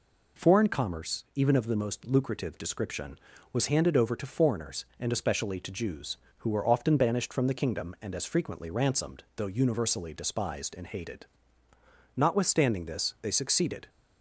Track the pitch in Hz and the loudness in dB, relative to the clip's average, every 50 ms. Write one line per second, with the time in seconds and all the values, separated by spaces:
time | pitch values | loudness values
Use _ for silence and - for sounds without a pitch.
0 | _ _ _ _ _ _ _ - - 165 185 208 220 208 - - 123 98 85 80 | _ _ _ _ _ _ _ 4 6 8 8 8 6 4 2 0 -2 -2 -2 -6
1 | 80 - - - - _ _ 139 135 139 135 127 110 113 117 104 104 104 - - | -6 -8 -8 -10 -10 _ _ 2 2 4 4 2 2 2 0 0 0 -2 -6 -8
2 | - 117 131 135 131 - 110 - - 82 73 - - - - - 107 - - - | -4 2 2 2 2 2 -6 -4 -4 -8 -6 -8 -8 -8 -4 -4 -4 -4 -4 -8
3 | 73 67 67 - - - - - - _ - 120 - - 143 156 165 175 147 131 | -8 -10 -12 -16 -20 -20 -20 -20 -20 _ -2 -2 0 2 2 4 4 4 4 4
4 | 117 104 120 - - 131 - - 165 147 110 82 78 76 - - - _ _ - | 4 4 0 -6 -6 -10 2 4 4 4 4 0 -6 -10 -12 -12 -14 _ _ -6
5 | 123 120 123 - - - 104 - 113 101 95 92 - - 98 - 117 101 80 73 | -2 -2 -2 0 2 0 0 0 -2 -4 -4 -6 -6 -8 -6 -4 -4 -4 -4 -6
6 | 71 - - _ _ - _ _ - 113 107 107 - 117 120 - - 160 156 131 | -8 -10 -12 _ _ -20 _ _ -4 -2 -2 0 4 4 2 4 4 2 4 4
7 | 127 117 117 123 - - - 135 123 131 131 135 143 131 104 87 - 87 90 _ | 4 2 2 0 -2 -2 -2 0 0 0 0 0 0 -2 -2 -2 -6 -8 -10 _
8 | 107 101 90 90 - - - 170 170 - - - - 82 85 113 135 139 131 - | -8 -8 -6 -6 -8 -2 -2 -2 -2 -2 -8 -8 -8 -6 -2 0 0 2 0 0
9 | - - 67 65 - _ _ - 107 98 95 117 135 127 113 113 117 110 - 110 | -4 -6 -12 -16 -20 _ _ -6 -6 -4 0 2 2 2 2 0 0 0 -2 -4
10 | 87 82 76 - 78 - - - 101 87 76 71 69 - - 87 90 - - 98 | -6 -8 -8 -8 -8 -4 -4 -2 -2 -2 -4 -6 -8 -10 -10 -10 -10 -8 -8 -8
11 | 82 76 69 - - _ _ _ _ _ _ _ _ _ - _ _ _ - - | -8 -8 -12 -14 -18 _ _ _ _ _ _ _ _ _ -20 _ _ _ -20 -20
12 | _ _ _ 127 139 170 160 202 180 - - 160 147 123 107 90 82 80 78 - | _ _ _ 2 2 4 4 2 0 2 4 4 4 4 2 0 -4 -6 -6 -6
13 | - - - _ - 107 - - 135 - - - 175 - - - - - _ _ | -6 -6 -8 _ -6 -2 -2 -2 -2 0 0 0 0 0 -2 -8 -12 -18 _ _
14 | _ _ _ _ | _ _ _ _